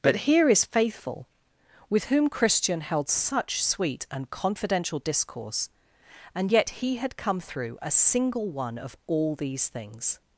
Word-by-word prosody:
But - - +5
here 315 0 +4
is 215 -5 +7
Faithful, 225 -1 -2 0.6
with 215 +1 +1
whom 290 +2 +3
Christian 195 - +2
held 150 -2 -3
such 245 - +1
sweet 165 -10 -1
and 135 -1 -8
confidential 190 -4 -2
discourse, 120 -6 -2 0.6
and 190 +3 -3
yet 225 0 +4
he 255 0 -4
had 265 +2 -6
come 195 -4 -2
through 125 -7 -9
a 150 - -7
single 245 - +4
one 130 -9 -6
of 125 0 -12
all 155 -2 -1
these 135 -2 -3
things. 115 -1 -5
175 Hz, 150 wpm, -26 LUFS, -, 0.6 s, is